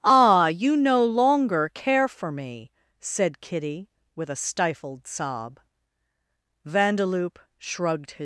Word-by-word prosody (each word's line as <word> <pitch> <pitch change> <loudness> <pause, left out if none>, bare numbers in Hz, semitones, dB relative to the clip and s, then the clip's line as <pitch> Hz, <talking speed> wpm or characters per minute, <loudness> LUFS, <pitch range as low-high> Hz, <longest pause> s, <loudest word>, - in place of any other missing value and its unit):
'Ah, 210 -10 +7
you 240 - 0
no 265 -4 +4
longer 245 - +2
care 265 +8 +1
for 175 -9 -9
me,' 125 -4 -12 0.3
said 175 -8 -2
Kitty, 165 +1 -8 0.3
with 160 -1 -8
a 140 - -6
stifled 140 -4 -4
sob. 130 -4 -8 1.1
Vandeloup 190 0 0 0.2
shrugged 160 -5 -5
his. - - -22
175 Hz, 115 wpm, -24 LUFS, 150-235 Hz, 1.1 s, Ah